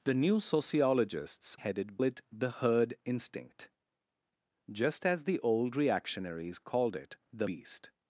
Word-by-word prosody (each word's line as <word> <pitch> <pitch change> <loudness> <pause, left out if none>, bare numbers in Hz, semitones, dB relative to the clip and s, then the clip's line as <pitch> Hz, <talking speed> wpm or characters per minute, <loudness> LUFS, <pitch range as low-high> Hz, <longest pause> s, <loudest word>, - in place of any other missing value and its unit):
The 135 -1 +2
new 180 +12 +4
sociologists 140 - +1
headed 100 0 -5
it 130 -1 0
the 125 +4 -2
herd 115 -1 +3
instinct, 120 - -5 1.0
just 120 - +1
as 180 -4 +2
the 185 +2 +1
old 120 +2 +1
reactionaries 90 - -1
called 125 -2 0
it - - -12 0.2
the - - -2
beast. - - -7
125 Hz, 125 wpm, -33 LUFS, 110-145 Hz, 1.0 s, new